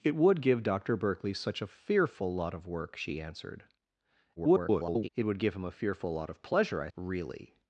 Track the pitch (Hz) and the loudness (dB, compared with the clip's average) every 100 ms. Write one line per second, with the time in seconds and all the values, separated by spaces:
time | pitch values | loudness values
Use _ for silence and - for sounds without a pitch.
0 | 151 156 180 185 131 123 110 98 - 110 | 0 4 4 6 4 4 2 0 0 0
1 | 104 92 101 98 - - 107 - - 208 | 0 0 -4 -4 -4 -6 -10 -12 0 2
2 | 170 - 92 90 85 87 87 85 80 - | 2 0 -4 -2 -2 -6 -8 -8 -8 -8
3 | - 76 80 80 - - - _ _ _ | -8 -6 -8 -10 -14 -14 -18 _ _ _
4 | _ _ _ - 85 90 85 90 85 85 | _ _ _ -2 4 4 6 2 2 -2
5 | 104 - 107 98 107 95 90 - 107 95 | -2 -2 -2 2 0 0 -8 -4 -4 -2
6 | 92 80 78 82 - 180 214 85 73 - | -4 -4 -6 -10 0 0 2 -2 -6 -8
7 | 90 90 78 - - _ | -4 -4 -4 -10 -16 _